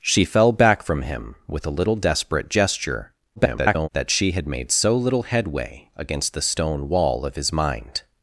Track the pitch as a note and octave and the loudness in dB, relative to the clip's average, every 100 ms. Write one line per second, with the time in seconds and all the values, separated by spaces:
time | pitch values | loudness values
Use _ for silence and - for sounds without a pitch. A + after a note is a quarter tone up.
0 | - - F2+ G#2+ A#2 A2+ A#2 G2+ - D2+ | 2 2 4 6 4 6 6 6 0 -4
1 | B1 C2 A1+ - - D#2 D#2+ D2 F#2 A2 | -4 -8 -10 -18 -10 -6 -4 0 0 2
2 | F2+ D#2 - D2+ D2+ G#2+ G2 - - A#1 | 0 0 -2 -4 0 2 2 0 -4 -6
3 | - _ _ - - A#1+ C2+ E2+ D#2 - | -8 _ _ -2 0 2 0 2 -2 -4
4 | B1+ - G2 F2+ D2 C2 B1 - G#2 B2 | -2 0 0 0 -4 -6 -2 0 2 2
5 | B2 B2+ - A#2+ A2+ C#2+ A#1+ A1 _ - | 0 -2 0 -2 -2 -4 -6 -12 _ -14
6 | D#2 C#2+ - D#2 - - D#2 D2 C#2+ F2+ | -6 -4 -4 -4 -4 -2 -2 -2 0 0
7 | D2+ B1 C#2 D2 C#2+ D#2+ D2+ A#1 A1+ - | 2 0 -4 -4 -2 0 -2 -4 -8 -14
8 | _ _ | _ _